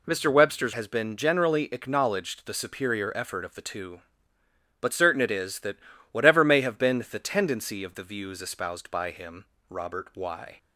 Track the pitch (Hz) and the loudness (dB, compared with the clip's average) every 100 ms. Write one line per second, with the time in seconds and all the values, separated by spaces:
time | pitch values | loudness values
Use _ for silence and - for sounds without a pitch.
0 | - 165 156 139 151 - 123 117 107 117 | -4 0 6 8 6 4 -4 -4 -4 -4
1 | 110 107 147 180 170 151 147 - - 139 | -4 0 0 2 2 2 -2 -8 -2 0
2 | 127 98 85 - - - 110 - 131 110 | 2 0 -6 -12 -10 -8 -8 -4 -2 0
3 | 101 - 120 95 87 - - 107 92 87 | -2 -4 -6 -8 -8 -12 -12 -10 -12 -14
4 | _ _ _ _ _ _ _ _ - - | _ _ _ _ _ _ _ _ -4 4
5 | 175 135 117 101 92 - 104 101 - - | 4 6 0 0 -4 -8 -8 -10 -18 -20
6 | _ 113 143 160 147 143 131 107 127 127 | _ 6 6 8 6 4 2 0 2 2
7 | 113 107 - 202 190 117 - 101 92 95 | -4 -8 -2 0 0 -2 -6 -8 -8 -12
8 | 92 101 95 90 92 - 90 87 - 87 | -12 -10 -8 -8 -10 -6 -6 -8 -6 -6
9 | 87 82 87 85 - _ _ 90 87 87 | -6 -8 -14 -16 -20 _ _ -8 -6 -8
10 | - - 90 85 - - _ | -10 -10 -8 -8 -14 -20 _